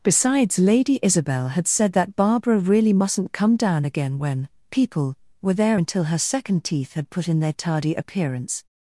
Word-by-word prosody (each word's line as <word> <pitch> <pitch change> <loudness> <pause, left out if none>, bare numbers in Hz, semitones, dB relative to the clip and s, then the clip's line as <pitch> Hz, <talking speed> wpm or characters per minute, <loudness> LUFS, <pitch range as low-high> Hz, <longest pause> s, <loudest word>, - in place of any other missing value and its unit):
Besides, 240 - +4
Lady 245 +9 +4
Isabel 145 - +1
had 170 +6 -3
said 210 -4 +3
that 185 +1 0
Barbara 220 +3 +2
really 210 +3 +3
mustn't 195 0 0
come 220 +3 +3
down 185 -10 0
again 140 -1 -4
when 140 -2 -4 0.2
"people" 155 - -1 0.2
were 190 -1 -1
there 215 -2 +3
until 180 +1 -1
her 165 +2 -1
second 200 - -1
teeth 140 -6 -4
had 155 -2 -7
put 175 -2 -5
in 160 -1 +1
their 155 0 -1
tardy 155 -1 -2
appearance. 140 -10 -5
185 Hz, 175 wpm, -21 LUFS, 155-215 Hz, 0.2 s, Besides